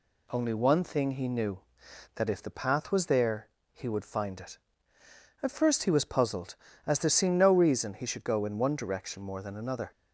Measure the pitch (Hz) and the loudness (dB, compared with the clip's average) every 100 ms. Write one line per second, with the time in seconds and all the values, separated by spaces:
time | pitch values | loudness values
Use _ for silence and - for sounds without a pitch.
0 | _ _ _ 123 120 110 127 151 170 151 | _ _ _ -4 -4 0 2 2 2 -2
1 | 139 131 127 123 107 95 _ _ - - | -2 -4 -4 -2 -2 -4 _ _ -20 -20
2 | - - 107 101 101 - 131 143 - 196 | -20 -4 -2 -2 -6 -6 0 0 0 -4
3 | 165 135 117 107 - _ _ _ 120 104 | 2 2 2 -2 -10 _ _ _ -4 -4
4 | - 110 101 92 92 - _ _ _ _ | -2 -4 -4 -8 -14 -18 _ _ _ _
5 | - - _ _ 269 - 311 294 - 147 | -20 -20 _ _ -8 0 2 2 2 2
6 | - - 117 95 87 - - - - 147 | 2 2 2 0 -8 -16 -20 -12 -2 0
7 | 160 - 185 180 196 185 170 127 107 98 | 2 2 2 4 6 8 6 4 -2 -6
8 | 127 113 - 107 104 104 131 147 95 95 | -8 -6 -2 0 0 0 0 0 -2 -4
9 | - - 98 95 101 101 120 123 - _ | -6 -12 -8 -8 -8 -8 -6 -6 -8 _
10 | _ | _